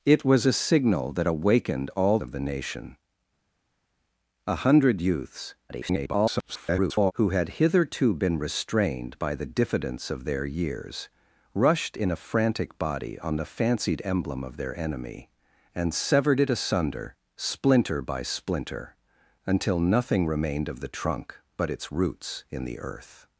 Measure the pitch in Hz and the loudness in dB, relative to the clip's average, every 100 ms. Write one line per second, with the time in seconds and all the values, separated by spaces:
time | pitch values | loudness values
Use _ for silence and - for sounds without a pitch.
0 | - 151 135 131 127 117 - 160 127 82 | 6 4 6 6 6 0 2 4 4 2
1 | 64 73 85 80 92 117 - 67 67 - | 0 0 0 2 4 4 2 -4 -4 0
2 | 95 107 69 67 69 69 67 - 64 67 | 2 2 0 -4 -4 -4 -6 -10 -12 -16
3 | _ _ _ _ _ _ _ _ _ _ | _ _ _ _ _ _ _ _ _ _
4 | _ _ _ _ - 87 127 151 135 98 | _ _ _ _ -4 0 6 6 6 2
5 | 90 80 62 - - - _ 62 64 87 | 0 0 -4 -12 -16 -18 _ -10 -2 -2
6 | 69 101 110 - - - - 87 92 - | 0 0 2 0 -6 -10 -2 0 2 2
7 | 98 - 101 92 87 - 160 180 160 - | 0 2 0 2 -2 0 2 4 0 0
8 | 123 80 90 80 73 - - 110 95 64 | 0 2 0 0 -2 -6 -2 0 2 -2
9 | 62 - 78 73 69 69 117 98 69 62 | -8 -6 -6 -4 -4 0 0 0 -2 -6
10 | - 67 67 67 71 76 82 58 - - | -6 -6 -4 -2 -2 -2 -2 -4 -8 -12
11 | - _ _ _ _ 95 135 165 - - | -14 _ _ _ _ 2 4 4 -2 -2
12 | 98 85 - 113 113 110 - - 80 69 | -2 -2 0 2 2 0 -6 -4 -4 -2
13 | 57 52 82 76 - - 117 120 - 80 | -6 -6 -4 -2 -4 -2 0 0 0 -2
14 | 95 92 78 65 65 69 65 73 80 67 | -2 -2 -2 -6 -8 -8 -8 -4 -4 -4
15 | 58 55 - _ _ _ _ 90 87 - | -8 -12 -16 _ _ _ _ -2 -2 -2
16 | - 143 143 131 135 123 - 95 78 58 | 2 4 4 2 2 0 0 0 0 -4
17 | 55 _ _ - - - 135 131 - 73 | -10 _ _ -10 -8 0 4 4 4 -4
18 | 67 65 - - - 82 64 58 - _ | -4 -6 -6 -6 -2 -4 -4 -8 -10 _
19 | _ _ _ _ - 95 - 87 87 113 | _ _ _ _ 0 0 2 2 4 2
20 | - 104 82 76 78 73 78 65 69 - | 2 0 2 0 -2 -2 -4 -6 -10 -4
21 | - 64 - - _ - 82 67 - 76 | -4 -4 -8 -20 _ -6 -4 -4 -6 -2
22 | 87 - - - _ 67 64 60 67 53 | -2 -2 -12 -14 _ -8 -6 -8 -10 -12
23 | - - _ | -16 -20 _